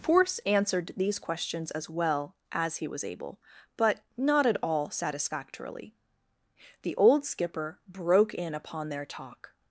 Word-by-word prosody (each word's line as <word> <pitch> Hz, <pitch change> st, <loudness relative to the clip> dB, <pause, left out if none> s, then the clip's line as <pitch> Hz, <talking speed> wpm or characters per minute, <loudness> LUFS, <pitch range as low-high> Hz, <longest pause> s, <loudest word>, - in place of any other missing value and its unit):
Force 370 Hz, +3 st, +5 dB
answered 200 Hz, -3 st, +2 dB
these 200 Hz, +2 st, 0 dB
questions 165 Hz, -1 st, -4 dB
as 155 Hz, 0 st, -6 dB
well 160 Hz, 0 st, -1 dB, 0.2 s
as 165 Hz, -1 st, -1 dB
he -, -, -5 dB
was -, -, -5 dB
able, -, -, -9 dB, 0.4 s
but 220 Hz, -2 st, +3 dB, 0.2 s
not 290 Hz, +1 st, +4 dB
at 220 Hz, -, +3 dB
all 150 Hz, -2 st, 0 dB
satisfactorily. 145 Hz, -1 st, -5 dB, 0.9 s
The -, -, -4 dB
old 300 Hz, -10 st, +7 dB
skipper 170 Hz, -, -4 dB
broke 190 Hz, +3 st, +4 dB
in 170 Hz, -3 st, -5 dB
upon 155 Hz, 0 st, -7 dB
their 145 Hz, -1 st, -5 dB
talk. -, -, -13 dB
175 Hz, 140 wpm, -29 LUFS, 155-210 Hz, 0.9 s, old